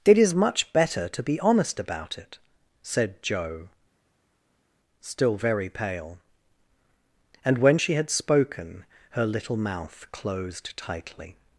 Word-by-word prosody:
"It 205 +1 +10
is 220 -6 +7
much 200 +5 +2
better 160 - +2
to - - -6
be 150 +2 -2
honest 215 -2 +3
about - - -7
it," - - -18 0.4
said - - -2
Joe, 80 0 -5 1.3
still 120 -5 0
very 105 -3 -1
pale; 90 -4 -7 1.2
and 130 -1 +3
when 140 +5 +7
she 170 +1 +1
had 155 0 -1
spoken, 135 - +1 0.3
her 115 -2 0
little 110 +2 -4
mouth 95 -7 -6
closed 95 -3 -7
tightly. - - -11
115 Hz, 125 wpm, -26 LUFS, 95-155 Hz, 1.3 s, It